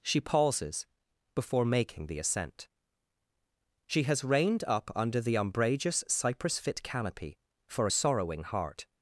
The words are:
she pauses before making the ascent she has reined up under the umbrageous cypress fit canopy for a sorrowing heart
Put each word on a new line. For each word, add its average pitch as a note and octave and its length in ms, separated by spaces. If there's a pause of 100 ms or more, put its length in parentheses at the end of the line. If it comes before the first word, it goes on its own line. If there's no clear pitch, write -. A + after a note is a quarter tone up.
she - 200
pauses C#3+ 640 (500)
before B2 300
making A#2 420
the D2+ 120
ascent - 480 (1200)
she D#3 160
has C3+ 200
reined D#3 440
up G#2+ 280
under A2+ 240
the A2+ 160
umbrageous A#2 720
cypress - 520
fit - 240
canopy F#2 540 (300)
for A2+ 200
a G2+ 60
sorrowing F#2 520
heart E2+ 440 (160)